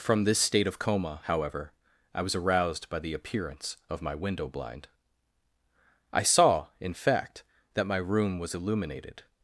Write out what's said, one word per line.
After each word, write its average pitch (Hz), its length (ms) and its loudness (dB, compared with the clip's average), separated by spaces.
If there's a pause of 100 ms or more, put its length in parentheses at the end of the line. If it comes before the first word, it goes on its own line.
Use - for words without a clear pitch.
From 107 220 4
this 107 160 4
state 104 260 4
of 95 140 -2
coma, 90 440 -2
however, 76 480 -2 (420)
I 90 80 -2
was 90 120 -2
aroused 90 540 2
by 82 120 -4
the 80 120 -6
appearance 76 640 -6 (140)
of 82 100 -4
my 76 140 -4
window 80 340 -4
blind. 67 400 -10 (1200)
I - 120 0
saw, 107 460 4 (120)
in 92 140 -4
fact, - 500 -2 (300)
that 101 120 2
my 98 120 0
room 95 400 0
was 85 160 -6
illuminated. 87 680 -4 (200)